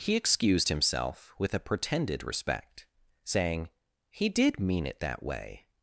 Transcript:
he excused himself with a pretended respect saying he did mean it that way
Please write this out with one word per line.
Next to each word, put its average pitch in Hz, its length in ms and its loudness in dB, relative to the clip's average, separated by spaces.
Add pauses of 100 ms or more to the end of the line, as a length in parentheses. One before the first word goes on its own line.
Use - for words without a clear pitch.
he 208 140 0
excused 95 540 4
himself 69 680 -2
with 98 160 0
a 98 60 0
pretended 107 640 -2
respect - 640 -6 (360)
saying 82 460 -2 (400)
he 214 200 -2
did 262 300 2
mean 92 280 0
it - 160 -6
that 65 240 -6
way 52 400 -8 (180)